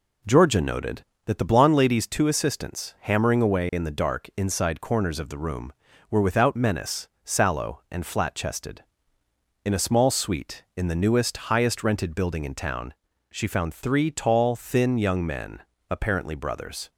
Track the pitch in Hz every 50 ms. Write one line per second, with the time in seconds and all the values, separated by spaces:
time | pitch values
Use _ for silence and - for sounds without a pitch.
0 | _ _ _ _ _ 101 117 156 185 151 107 92 73 67 62 64 - 57 - -
1 | - _ _ _ _ - 104 - 98 85 110 117 139 156 156 143 131 123 123 113
2 | - _ - - 151 151 147 - - 147 - - - - - - - - - _
3 | - - 104 107 110 117 120 120 117 104 98 90 87 87 - 85 82 80 73 76
4 | 85 73 64 64 - - _ - 95 95 - - 95 82 80 - - - 120 110
5 | 101 87 78 82 78 60 71 71 78 80 69 60 60 67 - _ _ _ - _
6 | _ _ 110 107 101 92 - 113 117 139 - 117 123 110 90 65 - - - -
7 | - _ _ _ _ - - - 110 95 82 67 57 55 - - _ _ - 90
8 | 82 - - 110 85 69 _ - - 87 - - - 50 50 - - _ _ _
9 | _ _ _ _ _ _ _ _ _ _ _ _ _ 104 101 95 - - 117 117
10 | 123 135 - - - - 95 71 - - - - _ _ _ 92 92 87 82 85
11 | 95 107 117 123 120 - - - - - 110 117 120 117 - - - 110 107 -
12 | 101 85 78 - 92 90 85 80 73 69 67 - - 76 64 62 60 60 - _
13 | _ _ _ _ _ _ - - - 104 - 104 85 80 - - - 123 135 143
14 | 151 160 - - - 117 113 117 120 120 120 - - - - 123 123 123 127 117
15 | 104 98 92 92 87 80 69 62 53 52 53 - - _ _ _ _ _ 92 -
16 | - 110 98 87 - 67 78 69 78 71 58 - - - - - - - _